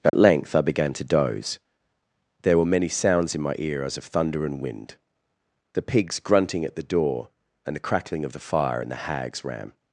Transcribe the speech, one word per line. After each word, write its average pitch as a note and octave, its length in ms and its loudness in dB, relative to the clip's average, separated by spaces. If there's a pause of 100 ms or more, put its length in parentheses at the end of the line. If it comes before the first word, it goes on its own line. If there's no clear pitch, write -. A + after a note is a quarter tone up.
At - 140 4
length E2 380 6
I D#2 60 6
began D2 320 0
to - 100 -8
doze. B1+ 560 0 (800)
There F2 160 4
were E2+ 80 4
many F2+ 240 2
sounds F2 460 2
in D2+ 60 -2
my D2 180 -2
ear D2 240 -4
as C#2 140 -6
of C#2+ 60 -12
thunder D#2 440 -2
and C#2+ 120 -6
wind, A1+ 360 -10 (800)
the - 100 -2
pigs G2+ 360 0
grunting F#2+ 460 2
at - 100 -8
the D#2 80 -8
door, C#2+ 460 -2 (380)
and D2 80 -6
the D2 100 -10
crackling E2 400 -2
of C2+ 80 -8
the D2 60 -12
fire C2+ 420 -2
in A#1+ 120 -6
the B1+ 200 -8
hag's B1+ 320 -6
ram. A1 300 -10 (200)